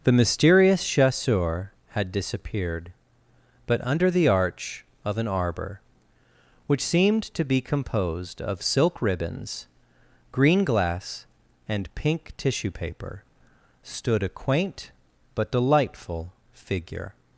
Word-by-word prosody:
The 130 - +5
mysterious 175 - +7
chasseur 110 - +1 0.2
had 100 -4 -3
disappeared. 90 -3 -5 0.8
But 120 0 +1
under 160 +9 +2
the 180 -2 +4
arch 95 -3 0 0.2
of 105 +2 -2
an 115 - -1
arbor, 95 +1 -4 0.8
which 140 -2 +1
seemed 200 +8 +3
to 165 - 0
be 130 -3 +1
composed 95 - -3
of 100 -4 -5
silk 165 +1 +2
ribbons, 85 - -4 0.6
green 155 +9 +5
glass, 95 - -1 0.4
and 100 -4 -5
pink 155 +1 -2
tissue 135 -5 -2
paper, - - -10 0.6
stood 110 -3 -2
a 95 - -1
quaint 155 - -2 0.4
but 110 - -2
delightful 125 - +1 0.2
figure. 80 +8 -8
110 Hz, 110 wpm, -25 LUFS, 90-145 Hz, 0.8 s, mysterious